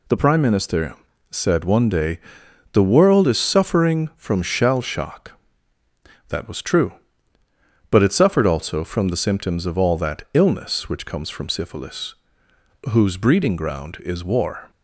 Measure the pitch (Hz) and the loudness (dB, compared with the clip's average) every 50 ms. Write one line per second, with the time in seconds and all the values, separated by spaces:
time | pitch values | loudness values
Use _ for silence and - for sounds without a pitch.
0 | _ _ 120 - - 143 156 160 151 120 107 98 - - - 82 80 71 - _ | _ _ 0 2 4 4 4 4 2 2 2 0 -2 -2 -2 -2 -2 -4 -8 _
1 | _ _ _ _ _ _ - - - 101 87 80 82 87 101 117 120 110 98 82 | _ _ _ _ _ _ -12 -4 0 0 0 2 2 2 2 2 2 2 0 0
2 | 78 80 82 - _ - - - - - _ _ _ _ - 107 98 95 107 147 | 0 -2 -4 -6 _ -20 -20 -20 -20 -20 _ _ _ _ 2 2 4 6 6 6
3 | 185 196 196 196 190 143 113 - - - - 196 190 - - 170 165 165 160 160 | 6 6 6 4 4 2 2 0 -2 0 2 0 0 2 0 2 2 2 0 -2
4 | 160 151 _ _ - - 107 92 87 - - - 120 123 135 127 117 - - - | -4 -6 _ _ -4 -2 -2 -2 -2 -4 -2 0 0 2 2 0 -4 -6 -6 -8
5 | 73 78 - - _ - - _ _ _ _ _ _ _ _ _ _ _ _ _ | -8 -8 -12 -20 _ -20 -20 _ _ _ _ _ _ _ _ _ _ _ _ _
6 | _ - - _ _ _ - - - - - - - - - 175 131 87 - - | _ -20 -20 _ _ _ -8 -8 -8 -8 -12 -10 -4 0 2 2 2 0 -4 -14
7 | _ _ _ _ _ _ _ _ _ _ _ _ _ _ _ _ _ _ - 107 | _ _ _ _ _ _ _ _ _ _ _ _ _ _ _ _ _ _ 4 6
8 | 98 98 - - 113 98 - 147 110 95 82 78 - - - 78 80 - - 113 | 6 4 4 4 2 4 4 2 2 2 2 0 -2 -4 -6 -6 -6 -4 -4 -2
9 | 101 92 87 - - 104 98 95 - 95 87 85 87 90 82 92 95 87 85 80 | -2 -2 -2 -2 -2 -2 -2 -2 -2 -4 -4 -4 -4 -4 -2 0 0 0 0 0
10 | 85 76 76 - - _ - 147 190 185 120 - - - - - - - 82 - | -2 -6 -6 -8 -14 _ 2 2 2 2 0 -2 -6 -8 -8 -8 -6 -8 -8 -8
11 | - - - 76 76 - - - 69 - - - 85 - - 76 65 - - - | -8 -10 -10 -8 -8 -10 -10 -10 -10 -8 -6 -8 -8 -8 -8 -12 -12 -12 -12 -12
12 | - - - _ _ _ _ _ _ _ _ _ _ _ _ _ - 127 107 113 | -14 -14 -14 _ _ _ _ _ _ _ _ _ _ _ _ _ -8 0 2 4
13 | 107 95 87 92 101 120 160 202 175 123 90 78 78 78 71 69 69 78 - - | 4 4 0 -2 0 0 2 2 0 -2 -2 -2 -4 -6 -6 -8 -10 -12 -14 -12
14 | - - 90 87 87 90 113 127 90 80 80 - - _ _ _ | -8 -8 -8 -6 -4 -2 -2 -2 -2 -4 -6 -12 -16 _ _ _